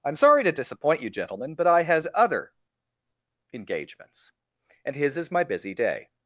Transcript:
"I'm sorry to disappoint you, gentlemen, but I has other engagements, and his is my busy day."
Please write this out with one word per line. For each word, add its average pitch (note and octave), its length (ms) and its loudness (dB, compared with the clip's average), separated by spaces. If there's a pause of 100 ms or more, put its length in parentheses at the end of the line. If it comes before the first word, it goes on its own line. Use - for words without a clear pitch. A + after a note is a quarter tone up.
"I'm D3 120 -4
sorry C#4+ 320 6
to F3 60 4
disappoint C#3+ 500 -2
you, A2+ 80 -6
gentlemen, G2+ 460 -8
but E3+ 120 0
I E3+ 160 6
has E3 320 0
other F#3+ 380 0 (1000)
engagements, - 800 -10 (540)
and C#3 100 -6
his C#3+ 220 0
is E3 140 -6
my F3 120 0
busy F#2+ 300 -4
day." F2+ 360 -2 (160)